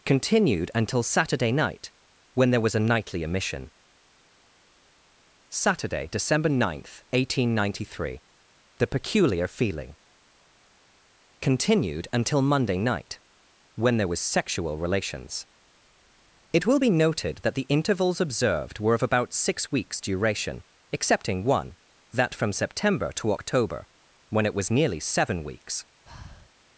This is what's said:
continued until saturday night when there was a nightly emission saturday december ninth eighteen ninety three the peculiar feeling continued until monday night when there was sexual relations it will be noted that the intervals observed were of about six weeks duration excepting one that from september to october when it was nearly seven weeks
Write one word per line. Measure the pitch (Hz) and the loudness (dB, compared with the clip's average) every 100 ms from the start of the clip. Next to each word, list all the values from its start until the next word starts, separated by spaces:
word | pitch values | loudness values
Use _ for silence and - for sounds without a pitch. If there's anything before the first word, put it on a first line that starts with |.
continued | - 139 - 220 185 87 90 | 2 2 4 4 4 2 0
until | - 113 123 | 0 0 0
saturday | 120 185 160 135 120 | 0 0 0 0 0
night | 135 123 - - _ _ _ _ | 2 0 -4 -18 _ _ _ _
when | - 127 | 2 4
there | 123 | 4
was | 110 | 2
a | 110 | 2
nightly | 110 117 - 90 | 2 2 0 -6
emission | 78 95 - 69 64 _ _ _ _ _ _ _ _ _ _ _ _ _ _ _ _ _ _ | -2 -2 -2 -8 -12 _ _ _ _ _ _ _ _ _ _ _ _ _ _ _ _ _ _
saturday | - 208 180 101 78 71 | -4 -2 -2 -4 -6 -4
december | 104 - 151 156 | -4 0 0 2
ninth | 135 101 73 - - _ | 2 0 -2 -12 -20 _
eighteen | 127 127 - 120 | -2 0 0 2
ninety | 113 101 - 107 | 2 0 -2 -10
three | - 76 64 _ _ _ _ _ _ | -6 -6 -6 _ _ _ _ _ _
the | 120 | 0
peculiar | 135 - 214 160 87 87 | 0 0 2 4 2 -2
feeling | - 113 78 65 - _ _ _ _ _ _ _ _ _ _ _ _ _ _ | 0 -2 -2 -10 -16 _ _ _ _ _ _ _ _ _ _ _ _ _ _
continued | - 131 - 214 98 76 - | 0 2 2 2 2 -4 -2
until | 120 117 147 | -2 2 2
monday | 139 143 113 92 | 2 2 2 0
night | 120 98 - - _ _ _ _ _ | 0 -2 -6 -18 _ _ _ _ _
when | - 120 117 | 0 2 4
there | 92 | 0
was | 85 | -2
sexual | - - - - 82 78 | -2 -2 -2 -4 -4 -2
relations | 85 98 - 69 60 - - _ _ _ _ _ _ _ _ _ _ | 0 0 -2 -10 -10 -12 -12 _ _ _ _ _ _ _ _ _ _
it | 165 | 0
will | 175 277 | 4 4
be | 254 | 4
noted | 160 160 156 80 - | 4 4 2 -4 -2
that | 113 | -2
the | 135 131 | -2 0
intervals | 143 - 180 185 175 | 0 2 2 0 0
observed | 170 117 117 82 65 - | -2 0 0 0 -4 -2
were | 107 | 2
of | 117 | 2
about | - 123 123 | 2 0 0
six | - - - - | -4 -4 -4 -2
weeks | 135 - - | -4 -4 -8
duration | - 92 110 104 - 62 - _ _ | -4 0 0 0 -4 -8 -14 _ _
excepting | 151 - 214 - 92 | -6 0 0 0 -2
one | 110 120 65 - _ _ _ | 2 0 -2 -16 _ _ _
that | 117 127 | -2 -2
from | - 107 | -2 -4
september | - 104 - 208 165 82 | -2 -4 0 0 0 -2
to | - 113 | -2 -2
october | 98 - 135 104 71 - _ _ _ _ | -2 0 0 0 -4 -12 _ _ _ _
when | 107 | 0
it | 107 | 2
was | 95 95 | 0 0
nearly | 117 151 82 | 2 2 -2
seven | - - 156 90 | -4 -2 0 -2
weeks | 73 60 - - - _ - - - - - _ _ | -6 -12 -10 -12 -12 _ -20 -18 -18 -18 -20 _ _